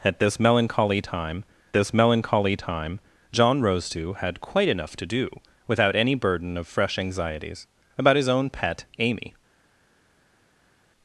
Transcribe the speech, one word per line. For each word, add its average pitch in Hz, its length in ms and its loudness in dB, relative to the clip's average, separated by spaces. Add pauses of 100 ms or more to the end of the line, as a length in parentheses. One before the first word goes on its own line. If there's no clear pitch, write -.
At 95 160 2
this 104 200 2
melancholy 113 600 2
time 85 460 -6 (280)
this 104 200 2
melancholy 110 600 2
time, 85 460 -8 (320)
John 120 280 4
Rosedew 90 560 -2
had 90 240 -6
quite 196 280 0
enough 87 280 -4
to 90 100 -10
do 113 220 -4 (380)
without 101 300 2
any 123 180 4
burden 90 420 -2
of 85 100 -6
fresh - 320 -2
anxieties 85 680 -6 (300)
about 139 200 6
his 131 120 0
own 131 220 0
pet - 340 -6 (140)
Amy. - 380 -4 (1700)